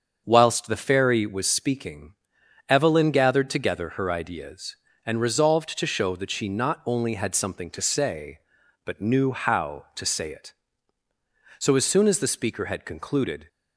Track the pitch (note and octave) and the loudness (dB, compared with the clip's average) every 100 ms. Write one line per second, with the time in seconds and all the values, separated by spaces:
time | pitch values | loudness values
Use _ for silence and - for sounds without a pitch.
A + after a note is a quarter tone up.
0 | _ _ - A#2 A#2+ - - G#2+ - C3+ | _ _ 4 6 8 4 -4 -6 2 2
1 | B2+ A#2+ G#2+ F#2+ F#2 - C#3+ C3+ E2+ D2 | 4 2 0 -4 -2 -2 -2 -4 -8 -14
2 | D#2 _ _ _ _ _ - C#3 D#3+ D#3+ | -20 _ _ _ _ _ 2 4 6 4
3 | D#3 C#3 C3 C3+ C3+ D3 A2+ F2 E2+ - | 4 4 4 4 0 -2 -2 -4 -6 -4
4 | F#2+ E2+ E2 E2 C#2+ - - - _ _ | -4 -4 -6 -10 -12 -14 -16 -18 _ _
5 | - A2+ A#2 A2+ D#3 D#3+ D#3 - - - | -6 -2 0 4 4 4 -2 -6 -4 -2
6 | G2 F2+ F#2+ - G#2+ G2+ C3 E3 - A#2+ | -2 -2 -6 -6 -4 -2 -2 -4 -4 -2
7 | A#2 G2+ F#2+ - G2+ F2+ E2+ - - - | -2 -2 -2 -2 -4 -6 -12 -6 -4 -2
8 | C#3 D#2+ D2 C#2+ _ _ _ _ - - | -2 -4 -12 -18 _ _ _ _ -12 -4
9 | G#2 C3 C3+ B2 - G#2 D2+ D2 - - | 0 2 0 0 0 0 -2 -10 -16 -8
10 | F#2 - D#2+ C#2 - _ _ _ _ _ | -6 -4 -6 -10 -18 _ _ _ _ _
11 | _ _ _ _ _ - - C3+ - F#3 | _ _ _ _ _ -4 2 2 4 4
12 | G#3+ F#3 B2+ - A#2 - F#2 F2+ - D#2+ | 4 2 -2 -2 -4 -4 -6 -6 -8 -12
13 | - C#3+ A2+ D2 - _ _ | -4 -2 -2 -6 -14 _ _